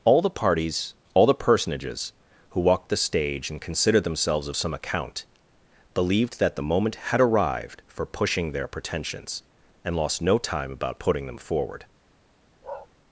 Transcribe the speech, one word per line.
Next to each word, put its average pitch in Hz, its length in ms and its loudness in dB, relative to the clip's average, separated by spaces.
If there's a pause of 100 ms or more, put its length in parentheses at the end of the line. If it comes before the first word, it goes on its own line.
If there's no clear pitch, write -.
All 139 200 6
the - 80 0
parties, 82 640 0 (180)
all 101 140 8
the 135 80 8
personages 71 760 0 (400)
who 92 100 0
walked 90 280 4
the 101 80 0
stage 73 540 -2
and 76 100 -10
considered 101 420 2
themselves 76 440 -2
of 71 100 -6
some 80 180 -4
account, - 520 -8 (680)
believed 98 460 0
that 92 160 0
the 73 60 -6
moment 90 340 0
had - 240 -4
arrived 85 680 0
for - 200 -8
pushing 87 460 -4
their 69 160 -6
pretensions, - 760 -10 (400)
and 85 140 -4
lost 78 240 -2
no 95 160 4
time 69 340 -6
about 67 300 -8
putting 71 260 0
them 62 140 -12
forward. - 480 -6 (1200)